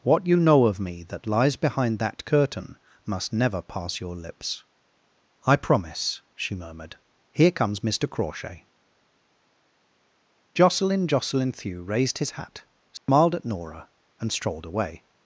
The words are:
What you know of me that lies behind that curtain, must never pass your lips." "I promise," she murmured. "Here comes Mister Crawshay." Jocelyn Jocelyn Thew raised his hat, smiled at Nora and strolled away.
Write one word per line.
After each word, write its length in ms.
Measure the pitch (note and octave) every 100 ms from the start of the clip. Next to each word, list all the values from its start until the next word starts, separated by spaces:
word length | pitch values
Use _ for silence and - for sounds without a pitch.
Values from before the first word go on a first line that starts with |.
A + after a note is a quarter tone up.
What 220 | B2 E3
you 100 | F3
know 300 | F3 D#3+ D3
of 140 | A#2 G2
me 240 | F#2 F2
that 240 | F2 F2 A2
lies 280 | G#2+ C#3
behind 440 | C#3 C#3+ - B2 G#2+
that 260 | G#2+ -
curtain, 520 | - D3 C#3 G2+ - - _ _
must 260 | - F#2+ -
never 300 | G#2+ B2 F#2+
pass 380 | - G2 E2+ -
your 160 | F2+
lips." 480 | F2 E2 - - - _ _ _ _ _ _ _ _
"I 100 | -
promise," 680 | C#3+ - C3 E2 - - - _
she 220 | - -
murmured. 400 | F#2+ E2+ D#2+ D#2+ - _ _ _
"Here 200 | - F3
comes 320 | F3 G#2+ G2+
Mister 240 | A2 - -
Crawshay." 580 | - E2 - - F2+ _ _ _ _ _ _ _ _ _ _ _ _ _ _ _ _ _ _ _
Jocelyn 520 | - F3 - F#3+ G3 F3
Jocelyn 440 | C#3 - C3+ C3
Thew 320 | - G2+ F2+
raised 340 | F2 A2 C3 -
his 140 | D3
hat, 320 | - D#3+ - _ _ _
smiled 440 | - - C#3 E3+
at 100 | -
Nora 440 | A#2+ F#2 E2 D2 - _ _ _
and 120 | A2+
strolled 340 | - G#2 D#2+
away. 380 | E2 G2 F2+ E2 _ _